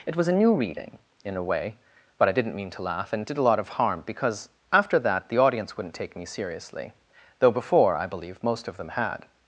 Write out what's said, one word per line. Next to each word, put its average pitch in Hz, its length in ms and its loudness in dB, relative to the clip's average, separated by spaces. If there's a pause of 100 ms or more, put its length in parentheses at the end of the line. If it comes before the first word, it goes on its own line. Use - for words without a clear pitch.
It 151 100 -4
was 165 120 2
a 175 60 4
new 220 200 6
reading, 113 440 -2 (260)
in 98 140 -6
a 92 60 -2
way, 90 320 -2 (420)
but 110 100 6
I 98 40 2
didn't 113 240 0
mean 98 160 -8
to - 100 -12
laugh, 90 320 -4
and 110 80 -4
it 107 60 -6
did 147 120 -6
a 147 40 0
lot 113 180 4
of 101 100 -6
harm, 95 360 -2
because 113 440 -6 (220)
after 190 280 2
that 101 300 -2
the 113 80 0
audience 120 380 2
wouldn't 92 180 -8
take - 220 -10
me 87 100 -10
seriously, - 680 -10 (460)
though 123 120 8
before, 117 440 4
I 85 120 -4
believe, 87 340 -10
most 117 260 -2
of 92 100 -10
them 82 120 -10
had. - 360 -6 (220)